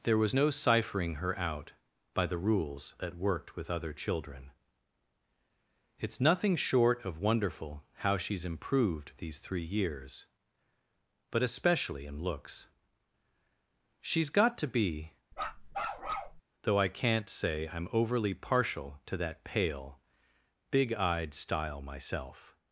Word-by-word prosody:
There 115 -2 +4
was 110 +2 +3
no 140 +3 +5
ciphering 115 - +3
her 90 +6 -2
out 80 -5 -4 0.4
by - - +2
the 90 - -2
rules 85 -8 -1
that - - -6
worked 95 -2 -2
with - - -7
other 85 -2 -3
children. 70 -2 -5 1.5
It's - - -3
nothing 180 +6 +5
short 120 -5 +4
of 85 -4 -5
wonderful 90 -8 0
how 100 0 +1
she's 95 -1 -2
improved 85 - 0
these 80 -3 -5
three 85 -1 -4
years, 80 -8 -3 1.0
but 115 - +2
especially 130 - +2
in 75 +2 -8
looks. 85 -6 -6 1.3
She's 165 -2 +2
got 230 +8 +5
to 150 - 0
be, 85 -9 -1 1.5
though 100 -2 +3
I 100 -1 +4
can't 110 +1 +1
say 80 +1 0
I'm 85 0 -5
overly 115 -3 +2
partial 70 -4 0
to - - -4
that - - -5
pale, 70 -2 -2 0.7
big 135 -4 +4
eyed 85 -7 0
style 75 -1 -1
myself. 70 -2 -7
90 Hz, 125 wpm, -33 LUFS, 75-115 Hz, 1.5 s, no